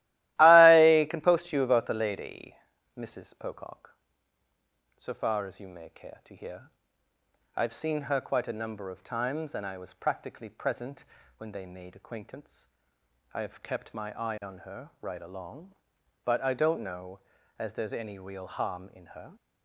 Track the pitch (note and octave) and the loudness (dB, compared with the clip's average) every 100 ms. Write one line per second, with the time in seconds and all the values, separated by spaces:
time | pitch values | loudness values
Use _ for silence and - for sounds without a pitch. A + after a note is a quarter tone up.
0 | _ _ _ - E3 E3+ E3 E3 D#3+ D#3 | _ _ _ 6 10 12 12 12 10 6
1 | D3+ E3 F3+ E3+ - C#3+ B2+ A#2+ A#2 A2+ | 2 2 4 4 2 -2 4 2 2 -2
2 | G#2+ G2 C#2 - G1+ - _ _ _ - | -2 -2 -8 -12 -18 -20 _ _ _ -14
3 | A#2 - - - G2+ E2 - - - _ | -12 -12 -18 -10 -10 -10 -14 -16 -20 _
4 | _ _ _ _ _ _ _ _ _ _ | _ _ _ _ _ _ _ _ _ _
5 | - A#2 A#2+ G#2+ G2 - F#2+ F2 E2 - | -12 -4 -2 -2 -4 -10 -14 -14 -16 -16
6 | - - - G2+ F#2 F2+ C3 _ _ _ | -18 -18 -20 -14 -12 -12 -18 _ _ _
7 | _ _ _ _ _ - A#2 - D#3+ D3+ | _ _ _ _ _ -4 -4 -4 -4 -4
8 | B2+ C#3 - B2+ A#2+ A2 A2+ G#2 F#2+ F#2 | -2 -4 0 -4 -2 -6 -6 -6 -8 -10
9 | - A#2 B2 D3+ D3+ A2+ G2+ F#2+ F#2 - | -8 -4 -4 -4 -6 -8 -8 -10 -14 -4
10 | D#3 - C3 - A2 - C#3 A#2 B2+ C#3+ | -4 -4 -10 -12 -16 -6 -4 -4 -8 -12
11 | - - - _ A2 G2+ F#2 F#2 F2+ G2 | -20 -20 -20 _ -12 -10 -12 -14 -14 -16
12 | - A2+ G#2 C#3 - - - _ _ _ | -12 -12 -12 -16 -16 -20 -20 _ _ _
13 | _ _ _ A2 G#2+ - - B2+ - A2+ | _ _ _ -8 -8 -10 -8 -8 -8 -10
14 | G#2+ G#2+ A2+ G#2+ G2+ F#2+ G2 G2+ D3 _ | -10 -6 -6 -6 -10 -14 -14 -14 -16 _
15 | G2+ F2+ F2 F#2+ F2 B2 F#3+ _ _ _ | -10 -10 -10 -12 -12 -16 -20 _ _ _
16 | _ _ - A#2+ C3 B2+ D#3 E3 G2+ F2+ | _ _ -2 -2 -2 0 0 0 -6 -10
17 | F#2 G2 _ _ _ _ A2 A2 A2 B2 | -12 -16 _ _ _ _ -8 -6 -6 -6
18 | A2 G2 F#2+ F#2+ F#2 - G#2+ F2+ F#2 - | -8 -12 -12 -12 -10 -6 -6 -6 -12 -18
19 | F2 - A2 G#3 _ _ | -18 -18 -18 -20 _ _